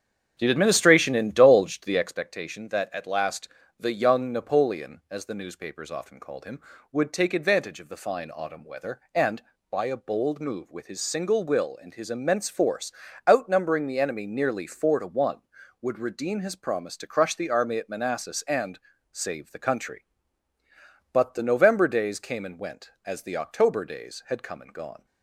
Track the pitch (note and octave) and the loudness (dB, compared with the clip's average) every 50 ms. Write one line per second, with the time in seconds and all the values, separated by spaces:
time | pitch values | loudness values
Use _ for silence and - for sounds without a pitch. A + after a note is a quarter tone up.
0 | _ _ _ _ _ _ _ _ A#2 B2 B2+ E3 F#3+ A3+ G3 - - F3 D#3+ D#3+ | _ _ _ _ _ _ _ _ 0 2 4 4 4 4 4 6 8 8 8 8
1 | - C#3 C3 A2+ A2 G#2+ G2 A#2 B2 C#3 B2+ G#2 F#2+ E2 - - - G2+ G2 F2+ | 6 2 0 0 -2 0 8 10 12 12 12 10 6 2 -8 -10 -4 -2 0 0
2 | E2+ - - - F2 _ - G#2 E2+ D#2+ - G#2 A2 G#2+ G#2+ G2+ F#2+ - - G2+ | 0 -2 -6 -10 -10 _ -10 -12 -12 -12 -12 -14 -10 -6 -4 -4 -4 -4 -8 -12
3 | - F#2 F#2+ G2+ G2 G2 F2+ - - _ _ _ _ _ _ _ A2 A#2+ A#2 G2+ | -8 -4 -2 -2 -2 -2 -4 -8 -14 _ _ _ _ _ _ _ -4 -4 -2 2
4 | A#2+ B2 B2+ B2+ B2+ B2+ A#2+ A#2 - - D3 D3 C#3+ B2 G2 D#2+ C#2+ C2 - - | 4 4 4 4 0 -4 -6 -6 -4 2 4 4 4 4 0 -6 -8 -12 -16 -20
5 | _ _ G2 G2+ F#2 - A2 G2+ F#2+ F#2 F2 _ F2+ D#2+ - - D#2+ D2+ D#2+ C#2 | _ _ -12 -12 -10 -10 -10 -10 -10 -12 -12 _ -12 -12 -12 -12 -12 -10 -10 -10
6 | - - C2+ - - - C#2 C2+ - F#2 B2 D3 _ - - - _ _ - D3 | -12 -14 -20 -20 -16 -14 -14 -14 -12 -14 -14 -14 _ -20 -20 -20 _ _ -2 -2
7 | D3+ D3 - - F3+ F3+ F#3 F3 D3+ F#3 G3+ F3+ - G#2 E2+ - E2+ _ F#2+ - | -2 -2 -2 -2 -2 -2 -2 -2 0 2 0 0 0 -4 -14 -16 -16 _ -16 -10
8 | - G#2+ F#2+ F2+ E2 D#2 - D#2 D#2 D2+ D#2+ D#2+ D2+ D#2 C#2 C2 - G#2 B2+ _ | -6 -6 -6 -6 -6 -10 -10 -10 -10 -10 -10 -16 -16 -16 -14 -10 -10 -10 -12 _
9 | _ _ _ F3 D3+ A2 G#2+ A2+ _ _ _ _ _ _ - F#2+ A2 B2+ C3 A#2 | _ _ _ 0 0 0 -2 -6 _ _ _ _ _ _ -4 -4 -2 -4 -6 -8
10 | _ - G#2+ G#2+ B2 D3 D3+ D3 D3+ C#3+ A2+ F2 D#2 _ D#2 E2+ - - G2 F#2 | _ -4 -2 0 0 -2 -4 -4 -6 -8 -8 -8 -10 _ -16 -16 -14 -12 -10 -8
11 | - - - D#3+ F3+ F#3 A3 A3+ F#3 D3 D3 A#2 F#2 D2 C2 - - F2 - A2+ | -8 -6 -4 -4 0 0 0 0 2 0 0 0 0 -2 -8 -14 -18 -18 -14 -14
12 | A2+ G#2 A#2 A#2+ C3 D#3 F#3 G#3 - - - - E3+ A#2 - - - - _ - | -10 -8 -8 -4 0 0 0 0 -2 -8 0 2 2 2 2 -2 -10 -16 _ -18
13 | - - - - _ F3 G#3 C4 B3 F#3 F#3 F#3+ F#3 D#3+ D#3+ D#3 D3 C#3 C3 C3 | -20 -20 -20 0 _ 6 6 6 6 0 0 0 2 2 0 0 0 -2 0 0
14 | C#3 C#3+ A#2+ G#2+ G2+ G2+ G#2+ B2+ C#3+ C3+ A2 G2 E2+ D#2 - - - D#3 D#3 B2 | 0 0 -2 -6 -8 -6 -2 0 0 0 0 -2 -6 -8 -6 0 2 2 2 2
15 | G2+ F2+ E2+ B2 C#3 A2+ D#2 - _ _ _ - - - _ _ - B2+ A#2 G#2 | -2 -4 0 0 0 0 0 -6 _ _ _ -20 -20 -20 _ _ -6 -6 -6 -4
16 | A#2 A#2+ G2+ - C3+ F3 G#3 G#3 F#3 G3 - _ - - G#2 F2+ F2 E2+ - - | -6 -8 -6 -6 -6 -4 -4 -4 -6 -8 -10 _ -4 -4 -4 -4 -4 -8 -14 -16
17 | - _ - D3 D#3+ D#3+ - - E3+ D3 A#2+ A#2 A#2+ A#2 A#2 A2+ - - G#2 G#2+ | -16 _ 2 2 4 4 2 -6 -4 0 2 0 2 2 -2 -4 -4 -6 -6 -4
18 | A#2+ B2+ B2 A2+ - F2+ D#2+ - - - D3 C3 A2 F#2 F2+ - _ _ _ _ | -2 -2 -2 -4 -6 -8 -8 -8 -4 -2 -2 -2 -2 -4 -8 -16 _ _ _ _
19 | _ _ _ - - G2 E2+ D#2 C#2+ _ - - - C3 C3 A2+ - - C2 - | _ _ _ -8 -6 -6 -6 -8 -10 _ -18 -4 -2 -2 -2 -2 -4 -10 -14 -16
20 | _ _ _ _ _ _ _ _ _ _ _ _ _ _ _ - - - _ _ | _ _ _ _ _ _ _ _ _ _ _ _ _ _ _ -20 -20 -20 _ _
21 | _ _ - B2+ B2 - _ - A#2 A#2+ A#2+ B2 E3+ G#3+ A3+ G3+ F#3 D3 B2 A2+ | _ _ 2 2 2 2 _ -4 0 2 4 6 6 6 6 6 2 2 2 0
22 | G#2+ G#2 G2+ - - - C3 A2 G2 F#2 F2 E2 G2 F2 - _ - - _ _ | 0 0 -4 -8 -8 -8 -8 -8 -8 -10 -10 -10 -10 -10 -10 _ -20 -20 _ _
23 | _ G2 F#2+ F2 - G2 F2+ E2 D2+ - - - A3 A#3 C3 G#2+ F2+ D#2 D#2 B1+ | _ -8 -8 -8 -8 -8 -6 -6 -6 -8 0 2 2 2 2 -2 -6 -6 -12 -12
24 | A#1 B1 - - _ - B2+ A#2 - - F2+ C#2 B1 C2+ _ E2 D#2+ C#2 - - | -12 -14 -16 -18 _ -8 -8 -8 -8 -14 -14 -14 -14 -18 _ -12 -12 -12 -14 -18
25 | _ _ _ _ | _ _ _ _